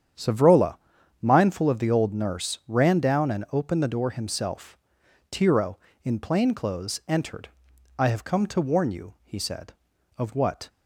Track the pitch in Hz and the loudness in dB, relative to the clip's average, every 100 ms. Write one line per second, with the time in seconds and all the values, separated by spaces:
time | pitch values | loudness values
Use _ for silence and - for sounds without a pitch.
0 | _ - - 110 151 180 87 - _ _ | _ -8 -4 4 6 8 4 -4 _ _
1 | _ _ 117 143 180 - 156 113 113 117 | _ _ 4 6 6 2 -2 0 0 2
2 | 110 104 104 92 - - - 110 151 185 | 0 -2 -4 -4 -8 -10 -2 2 4 4
3 | 131 143 151 104 101 143 147 170 139 120 | 0 0 -2 -4 -4 -4 -2 -2 -2 -2
4 | 127 127 110 - 98 - - _ _ _ | -4 -6 -8 -6 -6 -8 -14 _ _ _
5 | _ _ _ - 190 127 92 90 _ _ | _ _ _ 0 4 4 0 -8 _ _
6 | 127 113 - 170 254 233 110 92 95 - | -4 -4 -2 0 0 -2 -4 -6 -8 -10
7 | - 160 - - - _ _ _ _ - | -2 -4 -4 -14 -18 _ _ _ _ 0
8 | 127 113 - 190 202 - 135 170 147 87 | 0 0 -2 -2 0 -2 0 0 0 -4
9 | 95 - _ 104 - 85 85 _ _ _ | -12 -18 _ -8 -8 -8 -12 _ _ _
10 | _ - 117 135 120 - - _ | _ -8 -6 0 -2 -2 -20 _